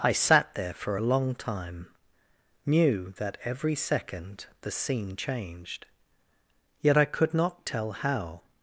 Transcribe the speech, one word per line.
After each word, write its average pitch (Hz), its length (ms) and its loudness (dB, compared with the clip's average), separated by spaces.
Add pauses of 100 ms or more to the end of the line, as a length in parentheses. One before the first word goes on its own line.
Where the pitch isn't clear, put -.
I 127 100 2
sat - 420 4
there 90 180 -6
for 101 240 -4
a 98 60 -2
long 127 340 2
time 87 540 -6 (760)
knew 127 520 2
that 101 260 -4
every 135 320 -2
second 98 720 -4 (160)
the - 100 -6
scene 104 460 -2
changed, 87 720 -8 (960)
yet 147 160 6
I 147 80 6
could - 280 0
not 165 320 0
tell 110 260 -2
how. 98 520 -2 (200)